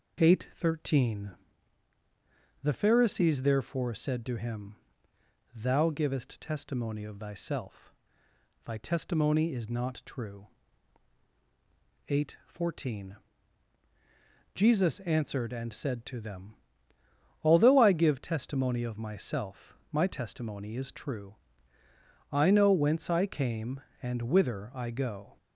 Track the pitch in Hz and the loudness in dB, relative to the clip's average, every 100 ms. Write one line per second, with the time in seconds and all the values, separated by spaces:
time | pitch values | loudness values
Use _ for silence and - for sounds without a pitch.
0 | _ - 165 180 - - 165 160 - 147 | _ 2 6 6 2 -2 -2 -2 2 2
1 | 120 104 101 - _ _ _ _ _ _ | 2 -2 -8 -12 _ _ _ _ _ _
2 | _ _ _ _ _ _ 139 135 208 240 | _ _ _ _ _ _ -4 0 2 4
3 | 240 - 170 139 135 139 - 131 123 113 | 4 4 2 4 2 2 0 -4 -4 -4
4 | - 123 117 117 120 107 101 107 _ _ | -4 -4 -4 -4 -4 -6 -10 -16 _ _
5 | _ _ _ _ _ 113 120 135 165 151 | _ _ _ _ _ -6 0 2 0 0
6 | 143 131 - - - 151 - 127 113 107 | -2 -2 -6 -12 -6 -6 -4 -4 -4 -6
7 | 104 101 104 101 - 139 95 - - _ | -8 -10 -10 -8 -4 -6 -6 -18 -20 _
8 | _ _ _ _ _ _ - 110 - 170 | _ _ _ _ _ _ -10 -8 -4 -4
9 | - 160 151 151 165 127 110 120 123 123 | -2 0 2 2 0 -4 -4 -4 -4 -6
10 | - - 107 101 95 _ _ _ _ _ | -12 -8 -8 -10 -18 _ _ _ _ _
11 | _ _ _ _ _ _ _ _ _ _ | _ _ _ _ _ _ _ _ _ _
12 | - 143 147 - _ - 170 - 127 104 | -2 -2 -2 -10 _ -6 -4 -4 -6 -6
13 | 95 101 _ _ _ _ _ _ _ _ | -8 -14 _ _ _ _ _ _ _ _
14 | _ _ _ _ _ - 214 214 180 - | _ _ _ _ _ 2 4 6 2 0
15 | 185 160 147 135 117 120 117 - 139 123 | 0 0 0 -4 -4 -6 -6 -4 -4 -4
16 | - 123 107 95 98 - _ _ _ _ | -6 -8 -8 -10 -14 -20 _ _ _ _
17 | _ _ _ _ 156 165 233 277 220 165 | _ _ _ _ 4 6 8 8 6 6
18 | 160 139 - 156 - 139 127 120 120 107 | 2 2 -4 -4 -2 -2 0 0 -4 -6
19 | 110 104 - 143 101 - - - _ 147 | -8 -6 -4 -2 -4 -10 -20 -20 _ 0
20 | 185 - 120 - 117 101 104 117 135 - | 0 -2 -6 -6 -6 -6 -6 -6 -8 -8
21 | - 110 98 101 _ _ _ _ _ _ | -6 -6 -8 -18 _ _ _ _ _ _
22 | _ _ _ 143 165 208 202 185 147 160 | _ _ _ 2 4 6 6 6 4 2
23 | - 170 196 - 127 113 113 135 - _ | 0 0 0 -2 -2 -2 -6 -8 -12 _
24 | 123 123 117 180 139 101 107 131 120 117 | -4 -4 2 2 2 -2 -8 -8 -6 -4
25 | 127 101 101 - _ | -4 -4 -14 -20 _